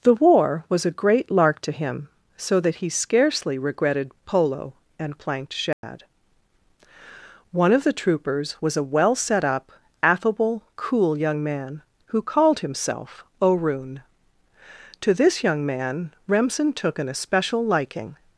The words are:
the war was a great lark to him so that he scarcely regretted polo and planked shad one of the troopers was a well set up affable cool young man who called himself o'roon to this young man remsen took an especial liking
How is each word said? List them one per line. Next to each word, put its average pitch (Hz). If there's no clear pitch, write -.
the 240
war 175
was 180
a 170
great 208
lark 160
to -
him 139
so -
that 165
he 175
scarcely 226
regretted 139
polo 151
and 147
planked 139
shad -
one 175
of 269
the 294
troopers 147
was 160
a 147
well 156
set 196
up 135
affable 220
cool 175
young 151
man 143
who 220
called 311
himself -
o'roon 143
to 202
this 302
young 151
man 135
remsen 247
took -
an 139
especial 196
liking 147